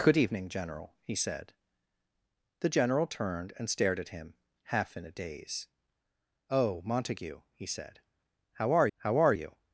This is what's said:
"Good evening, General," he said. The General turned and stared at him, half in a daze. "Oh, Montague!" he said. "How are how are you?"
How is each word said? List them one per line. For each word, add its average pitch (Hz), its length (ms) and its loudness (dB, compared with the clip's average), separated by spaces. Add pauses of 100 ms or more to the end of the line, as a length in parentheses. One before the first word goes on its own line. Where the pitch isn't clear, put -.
"Good 156 140 8
evening, 98 320 0
General," 85 540 -8
he 117 100 -6
said. - 400 -6 (1080)
The 170 80 0
General 139 360 4
turned 92 520 -4
and 113 120 -4
stared 92 300 2
at 87 100 -8
him, 80 240 -12 (300)
half - 340 -2
in 85 80 -10
a 82 60 -14
daze. - 560 -10 (840)
"Oh, 113 340 0
Montague!" 98 580 -4 (120)
he - 140 -10
said. - 320 -10 (540)
"How 113 180 0
are 160 160 6 (100)
how 110 180 2
are 151 160 6
you?" 80 240 -2 (180)